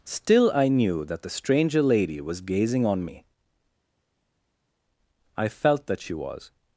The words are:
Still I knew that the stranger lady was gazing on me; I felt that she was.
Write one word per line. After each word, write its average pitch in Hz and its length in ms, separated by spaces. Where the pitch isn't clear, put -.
Still 233 520
I 139 120
knew 101 380
that 82 160
the 90 80
stranger 151 540
lady 101 380
was 82 200
gazing 110 460
on 95 180
me; 82 220
I 107 100
felt 143 380
that 95 160
she - 140
was. 67 360